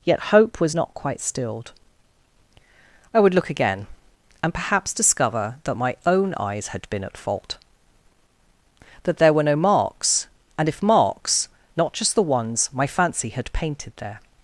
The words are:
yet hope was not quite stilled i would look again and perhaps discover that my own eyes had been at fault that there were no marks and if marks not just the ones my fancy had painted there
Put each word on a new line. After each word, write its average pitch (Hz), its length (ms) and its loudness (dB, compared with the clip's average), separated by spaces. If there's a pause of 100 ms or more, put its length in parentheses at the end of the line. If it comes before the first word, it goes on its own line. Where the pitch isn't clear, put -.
yet 170 160 2
hope 220 400 4
was 165 160 0
not 165 200 -4
quite - 260 -8
stilled 113 520 -8 (1400)
i 226 60 6
would 196 140 6
look 180 160 2
again 104 360 -2 (560)
and 160 120 -2
perhaps - 400 -2
discover 113 720 -2
that 131 120 -4
my 123 200 -2 (100)
own 190 320 2
eyes 101 300 -6
had - 220 -10
been 98 140 -4
at - 140 -12
fault - 380 -6 (1500)
that 175 140 0
there 156 160 6
were 151 100 2
no 147 120 2
marks 160 720 0 (300)
and - 100 0
if - 140 -4
marks 196 680 2 (280)
not 160 160 0
just - 240 -4
the 226 60 4
ones 117 500 -2
my 135 140 -2
fancy 151 440 -2
had - 220 -8
painted - 460 -4
there 107 240 -12 (220)